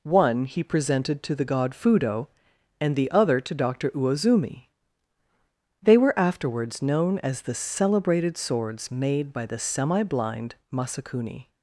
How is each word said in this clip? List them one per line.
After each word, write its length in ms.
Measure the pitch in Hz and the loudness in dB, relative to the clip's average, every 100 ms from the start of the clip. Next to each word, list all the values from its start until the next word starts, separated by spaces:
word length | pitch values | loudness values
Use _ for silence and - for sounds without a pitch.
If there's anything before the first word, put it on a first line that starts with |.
One 420 | 151 185 143 120 | 4 4 6 2
he 180 | 131 - | -2 -4
presented 580 | 160 165 139 135 131 143 | 0 0 2 0 0 -4
to 120 | - | -4
the 100 | 147 | -4
god 280 | 131 135 127 | -2 0 -2
Fudo, 560 | - 233 214 117 107 143 _ _ _ _ _ | 0 2 4 2 -4 -6 _ _ _ _ _
and 160 | 151 139 | -2 0
the 140 | 135 | 2
other 300 | 190 202 127 | 4 4 2
to 120 | - | 0
Doctor 360 | 143 123 131 135 | -4 -4 -2 -4
Uozumi. 760 | 147 131 147 208 233 135 - _ _ _ _ _ _ _ _ _ _ _ _ | -2 -2 2 2 2 0 -10 _ _ _ _ _ _ _ _ _ _ _ _
They 160 | 214 226 | 6 6
were 200 | 269 226 | 6 2
afterwards 640 | 180 - 135 117 117 - | 0 0 -4 -4 -6 -4
known 360 | 139 151 175 196 | 0 0 0 -2
as 220 | 131 127 | -4 -6
the 120 | - | -8
celebrated 840 | 123 - - 196 208 180 170 170 165 | -8 -8 -2 0 2 2 0 0 -4
swords 520 | - 120 110 110 - | -4 -2 -2 -8 -8
made 420 | 127 135 143 143 | -4 -2 -2 -4
by 140 | 131 117 | -8 -8
the 120 | 113 | -8
semi 440 | - - 143 190 | -6 -2 0 0
blind 520 | 202 131 110 113 117 - _ | 0 -2 -2 -4 -10 -12 _
Masakuni. 760 | 127 123 - - 123 113 - - _ | -6 -6 -8 -8 -8 -8 -10 -18 _